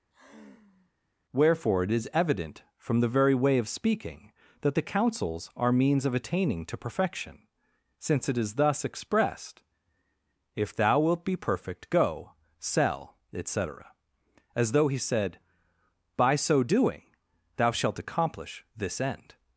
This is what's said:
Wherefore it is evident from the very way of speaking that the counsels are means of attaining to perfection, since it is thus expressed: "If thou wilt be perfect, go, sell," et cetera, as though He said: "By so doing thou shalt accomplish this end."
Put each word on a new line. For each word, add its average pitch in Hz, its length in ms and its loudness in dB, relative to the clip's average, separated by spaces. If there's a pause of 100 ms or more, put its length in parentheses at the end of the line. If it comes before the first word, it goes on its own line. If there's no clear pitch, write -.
(1300)
Wherefore 127 520 4
it 98 80 0
is 117 220 -2
evident 110 480 -2 (140)
from 120 240 0
the 120 80 2
very 135 260 4
way 131 240 2
of 113 100 -2
speaking 208 640 -4 (300)
that 143 120 0
the 160 80 2
counsels 147 760 -2
are 123 160 2
means 131 340 4
of 127 80 0
attaining 127 520 -2
to - 120 -8
perfection, - 680 -6 (520)
since 143 300 0
it 123 100 0
is 107 160 0
thus 143 320 2
expressed: - 760 -4 (920)
"If 104 180 -4
thou 113 260 2
wilt 170 260 0
be 185 100 -2
perfect, - 540 -6
go, 90 420 0 (260)
sell," 76 600 -4 (160)
et 90 120 -4
cetera, - 460 -6 (640)
as 117 160 0
though 147 160 4
He 135 100 -2
said: 104 400 -2 (760)
"By 127 200 4
so 143 280 2
doing 123 380 2 (560)
thou 117 140 2
shalt 113 260 -2
accomplish - 680 -6 (100)
this 107 240 -6
end." - 380 -6 (200)